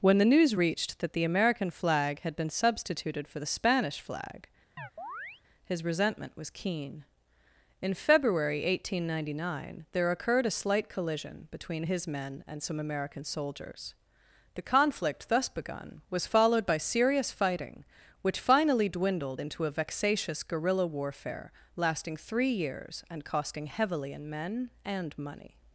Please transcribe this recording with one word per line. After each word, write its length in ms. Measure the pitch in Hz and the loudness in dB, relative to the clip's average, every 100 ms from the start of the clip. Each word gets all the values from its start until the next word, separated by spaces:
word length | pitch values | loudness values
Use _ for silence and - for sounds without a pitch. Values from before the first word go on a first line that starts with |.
When 160 | 190 196 | 8 8
the 80 | |
news 300 | 214 294 311 | 8 8 6
reached 460 | 202 170 - - - | 6 2 2 -6 -4
that 120 | 165 | -4
the 140 | 165 165 | 0 2
American 440 | 180 226 233 185 | 4 4 2 -2
flag 520 | - 175 151 143 143 | 0 2 2 2 -2
had 120 | 170 | -6
been 160 | 151 160 | -4 -4
substituted 760 | - 233 214 - 165 160 151 147 | 2 2 2 -6 -4 -4 -6 -8
for 140 | 147 | -8
the 40 | 143 | -6
Spanish 540 | - 233 262 156 - | 0 4 4 0 -6
flag, 480 | - - - - - _ _ - 831 640 831 1077 1077 - _ _ | -8 -8 -8 -12 -18 _ _ -16 -14 -12 -10 -10 -12 -16 _ _
his 220 | _ 175 | _ -4
resentment 480 | 165 165 208 - 131 - | -2 0 0 -2 -12 -12
was 140 | 160 | -14
keen. 540 | - 196 160 139 147 - _ _ _ _ _ _ _ | -8 -6 -6 -8 -12 -18 _ _ _ _ _ _ _
In 120 | 190 | -4
February, 680 | 190 - 311 269 175 147 147 | -2 6 6 6 4 2 0
eighteen 420 | 180 185 - 180 165 | 0 0 -2 -2 -2
ninety 420 | 160 151 147 175 | -2 -2 -4 -4
nine, 360 | 143 127 - 160 | -4 -8 -12 -4
there 180 | 180 175 | 0 0
occurred 360 | 175 - 247 233 | 0 2 2 2
a 140 | - | -2
slight 280 | 202 208 208 | 0 0 0
collision 600 | - 165 151 - - 156 | -4 -2 -4 -6 -14 -14
between 340 | 156 - 160 | -12 -6 -4
his 240 | 160 185 170 | -2 -2 -2
men 380 | 143 139 135 - | -6 -6 -10 -10
and 160 | 151 | -8
some 160 | - 151 | -6 -4
American 460 | 151 147 143 - | -4 -4 -6 -8
soldiers. 720 | 143 - 143 139 - - - - _ _ _ _ _ | -8 -4 -4 -6 -12 -12 -14 -16 _ _ _ _ _
The 80 | - | -12
conflict 680 | - 269 294 - 160 139 - | 2 4 4 2 -2 -2 0
thus 180 | 240 262 | 0 0
begun 540 | - - - - - - | -6 -8 -10 -10 -16 -4
was 160 | 180 - | -4 2
followed 380 | 220 226 233 196 | 6 6 4 2
by 120 | 156 | 0
serious 540 | - 233 254 277 240 | 0 2 4 4 -2
fighting 520 | - 190 180 - - - - - _ | 0 0 0 -6 -12 -20 -20 -20 _
which 180 | 190 - | -2 0
finally 480 | - 269 311 247 202 | 6 6 6 4 2
dwindled 540 | 170 190 185 139 131 | 2 0 0 -4 -4
into 260 | 147 - 156 | -6 -2 -2
a 60 | |
vexatious 720 | 143 156 - 208 208 - 151 | 0 -4 0 2 2 0 -6
guerrilla 460 | - 160 170 190 175 | -4 0 2 2 0
warfare 640 | 147 143 - 127 113 - - - - | -2 -4 -6 -8 -8 -12 -20 -14 -2
lasting 400 | 170 156 - 160 | 0 0 -6 -10
three 340 | - 226 262 | -4 0 2
years 520 | 220 151 - - - - | 2 -2 -4 -10 -14 -10
and 160 | 170 - | -12 -4
costing 420 | 151 147 151 147 | -4 -2 -8 -8
heavily 440 | - 214 165 139 | -2 0 0 -4
in 180 | 143 151 | -8 -8
men 420 | 151 170 233 247 - | -6 -4 -4 -6 -8
and 340 | 202 196 165 147 | -6 -4 -4 -6
money. 380 | 143 - - _ - | -10 -10 -16 _ -20